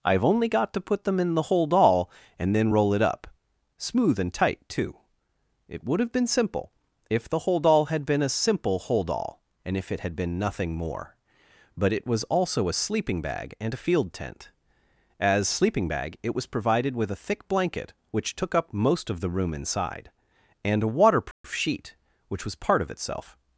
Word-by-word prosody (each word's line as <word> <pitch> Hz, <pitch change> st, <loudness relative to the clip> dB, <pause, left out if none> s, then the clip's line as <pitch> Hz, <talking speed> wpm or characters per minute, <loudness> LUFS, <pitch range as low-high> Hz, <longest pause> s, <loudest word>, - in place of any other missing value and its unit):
I -, -, +4 dB
have 95 Hz, -, +3 dB
only 230 Hz, +6 st, +4 dB
got 225 Hz, -, +1 dB
to 195 Hz, -, -2 dB
put 205 Hz, +1 st, -2 dB
them 195 Hz, -2 st, +1 dB
in 175 Hz, -2 st, +1 dB
the 160 Hz, -, +2 dB
hold 170 Hz, -2 st, +2 dB
all 90 Hz, -, +6 dB, 0.3 s
and 95 Hz, +4 st, +1 dB
then 110 Hz, 0 st, +3 dB
roll 105 Hz, -1 st, +4 dB
it 100 Hz, -, +2 dB
up, 110 Hz, -, +1 dB, 0.5 s
smooth 235 Hz, -, +1 dB
and 90 Hz, -1 st, -2 dB
tight, -, -, +1 dB
too -, -, -4 dB, 0.7 s
It -, -, -12 dB
would 145 Hz, +7 st, 0 dB
have 240 Hz, 0 st, 0 dB
been 250 Hz, -1 st, +2 dB
simple, 235 Hz, -4 st, 0 dB, 0.4 s
if 115 Hz, +1 st, -1 dB
the 160 Hz, -, 0 dB
hold 170 Hz, -1 st, +1 dB
all 155 Hz, -1 st, +7 dB
had 155 Hz, -2 st, -2 dB
been 145 Hz, +1 st, +1 dB
a 140 Hz, -, +1 dB
simple 135 Hz, -, +1 dB
hold -, -, -1 dB
all -, -, -5 dB, 0.2 s
and 95 Hz, +1 st, -3 dB
if 95 Hz, -, -6 dB
it -, -, -4 dB
had 90 Hz, -2 st, -6 dB
been 90 Hz, 0 st, -3 dB
nothing 95 Hz, -4 st, -3 dB
more. 80 Hz, -3 st, -7 dB, 0.6 s
But -, -, +2 dB
it 120 Hz, -, -3 dB
was 115 Hz, -2 st, 0 dB
also 180 Hz, +2 st, +1 dB
a -, -, -2 dB
sleeping 205 Hz, -, -1 dB
bag 70 Hz, -, -7 dB
and 110 Hz, +3 st, -4 dB
a -, -, -12 dB
field 170 Hz, -, +1 dB
tent. -, -, -12 dB, 0.7 s
As 100 Hz, 0 st, +3 dB
sleeping -, -, +2 dB
bag, -, -, -5 dB
it 115 Hz, +2 st, -3 dB
was 125 Hz, -1 st, -3 dB
provided 120 Hz, +2 st, 0 dB
with 110 Hz, -3 st, -1 dB
a 100 Hz, -, -8 dB
thick 205 Hz, -, -4 dB
blanket 190 Hz, -3 st, -1 dB, 0.2 s
which 110 Hz, -, -2 dB
took 185 Hz, -1 st, -5 dB
up 165 Hz, -, +1 dB
most 105 Hz, +11 st, +1 dB
of 85 Hz, -, -5 dB
the 95 Hz, -, -2 dB
room 90 Hz, -2 st, -2 dB
inside, 70 Hz, -2 st, -4 dB, 0.5 s
and 105 Hz, +1 st, +2 dB
a 110 Hz, 0 st, 0 dB
waterproof 215 Hz, -, +3 dB
sheet -, -, -3 dB, 0.3 s
which -, -, -7 dB
was -, -, -6 dB
part -, -, +2 dB
of -, -, -5 dB
itself. 60 Hz, -, -8 dB
120 Hz, 205 wpm, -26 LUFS, -, 0.7 s, all